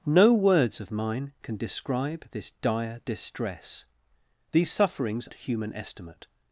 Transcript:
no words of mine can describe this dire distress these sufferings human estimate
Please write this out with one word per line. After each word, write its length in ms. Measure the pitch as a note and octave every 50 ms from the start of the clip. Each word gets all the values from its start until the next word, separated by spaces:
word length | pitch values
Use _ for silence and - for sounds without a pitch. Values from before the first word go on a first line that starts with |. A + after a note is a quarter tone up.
| _
no 280 | D3 D3+ F3 G3+ A#3 A#3+
words 480 | G#3+ F#3+ G3 F#3+ E3 B2+ A2 - -
of 80 | G#2 F#2
mine 420 | G#2+ G#2+ A2 A2 A2 B2+ C#3 C#3 _ _ -
can 140 | - A2
describe 680 | G2 - - - - _ - B2+ B2 C3+ D3 D#3+ E3 - -
this 180 | - A2 F#2 -
dire 520 | _ _ - A#2+ A2 A2+ A#2 A2+ A2+ A#2+ _
distress 800 | - A2 - - - - - A#2+ G2+ F2+ - - - - - - _ _ _ _ _ _ _ _ _ _ _ _ _
these 200 | - E3+ F3+ -
sufferings 580 | - - G#3 E3+ - - C3 A2 G#2+ A#2+ - -
human 400 | - - - - A#2 A2 G#2+ G#2
estimate 540 | - G#2+ G2+ - - - F2+ E2 E2 _ - _ _ _ _ _